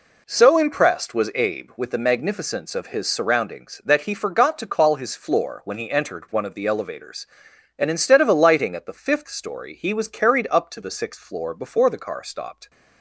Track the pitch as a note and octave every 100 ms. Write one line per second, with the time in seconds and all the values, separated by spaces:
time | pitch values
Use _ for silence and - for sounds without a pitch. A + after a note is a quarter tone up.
0 | _ _ _ - A#3+ E4 D4+ - D3+ D#2
1 | - A#2 G#2+ B2+ A2 C#2+ B1+ - A#2+ A#2
2 | B2 B2 D#3+ G3+ - G#2 D#2+ - - A#2
3 | F#2 - G#2 A#2+ G2+ C#2 B1+ - - D3
4 | - G3+ G3+ F3 C#4 - G#3+ - D#3 C#3+
5 | B2+ - - B2+ C#2+ G#1+ - G#2 A#2 C#3+
6 | D3 F2 - G#2+ G2+ G2+ G2+ G#2+ F2+ D2+
7 | D2+ - - _ - _ _ - D3 E3
8 | - C4+ C4+ D#3 E3 D#3+ A2 F2 - -
9 | - D4 - - - C#2 C2 - F3+ G#3+
10 | G#3+ - A3+ C4 G#3 C#3+ - - F#2+ -
11 | A2 - - F2+ E2 E2+ B2+ - B3+ D#3
12 | - C2+ - - B1 - - _ _ _